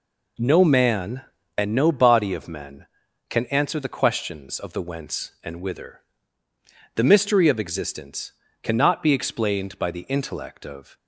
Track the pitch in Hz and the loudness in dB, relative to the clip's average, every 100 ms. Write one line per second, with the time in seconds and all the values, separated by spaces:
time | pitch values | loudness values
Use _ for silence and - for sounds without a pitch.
0 | _ _ _ - 123 165 180 131 123 107 | _ _ _ -4 2 6 6 6 4 2
1 | 90 127 - _ _ - 104 117 156 131 | -2 -8 -12 _ _ -4 0 2 2 4
2 | 123 117 104 85 - 78 71 69 - _ | 6 6 2 -4 -6 -10 -12 -16 -20 _
3 | _ _ _ 117 127 139 147 156 131 - | _ _ _ -4 0 -2 -2 -4 -8 0
4 | 123 - - 78 67 - 95 98 87 85 | 0 0 -8 -12 -12 -10 -6 -6 -6 -8
5 | 78 - - _ 85 85 92 78 69 - | -8 -10 -12 _ -12 -6 -6 -6 -12 -16
6 | _ _ _ _ _ _ _ _ _ - | _ _ _ _ _ _ _ _ _ 0
7 | 127 196 - 202 165 113 87 85 87 - | 4 4 4 2 4 2 -4 -6 -8 -10
8 | 71 - - _ _ _ - 113 147 175 | -12 -14 -14 _ _ _ -2 2 2 2
9 | 160 139 - - 107 101 95 - 87 87 | 0 0 -2 -2 -2 -2 -6 -4 -6 -6
10 | - 139 - 82 67 _ 76 71 - _ | -4 -4 -4 -8 -10 _ -12 -12 -16 _